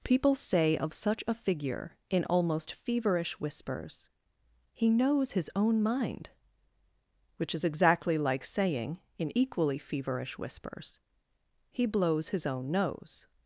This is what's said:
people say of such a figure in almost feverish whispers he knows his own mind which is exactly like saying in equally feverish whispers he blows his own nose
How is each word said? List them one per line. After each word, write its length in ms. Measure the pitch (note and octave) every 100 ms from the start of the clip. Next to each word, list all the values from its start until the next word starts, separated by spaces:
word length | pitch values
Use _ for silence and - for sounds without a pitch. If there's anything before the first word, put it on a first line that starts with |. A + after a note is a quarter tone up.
people 300 | - B3+ C#4
say 420 | C4+ - F3+ D#3+
of 180 | D#3+ D#3
such 300 | - - A3 -
a 60 |
figure 640 | A3+ - D#3+ C#3+ A2+ - _ _
in 160 | F#3
almost 480 | - F3+ E3+ D#3 -
feverish 680 | - - A#3+ A3+ F3 E3+ -
whispers 680 | D3+ - - B2+ D3+ - - _ _ _ _ _ _
he 160 | - A3+
knows 440 | A3+ C4 C#4+ C4+
his 180 | F#3+ -
own 280 | G3 G#3+ A3+
mind 480 | G#3+ B3+ F#3 - - _ _ _ _ _ _ _ _ _ _ _
which 160 | E3
is 100 | D#3
exactly 540 | E3+ D3+ F3 E3+ - D#3
like 260 | C#3+ C3+
saying 580 | - - F#3+ C3+ A2 F3 _ -
in 160 | D#3
equally 460 | - C4 - D3+ C3+
feverish 580 | - C#3+ C3+ B2+ B2 -
whispers 600 | - - - - - - _ _ _ _ _ _ _
he 160 | - A#3+
blows 420 | G#3 F3 D#3 D#3
his 160 | F#3
own 240 | D3 C3 C3
nose 580 | F#3 F3+ - - - - _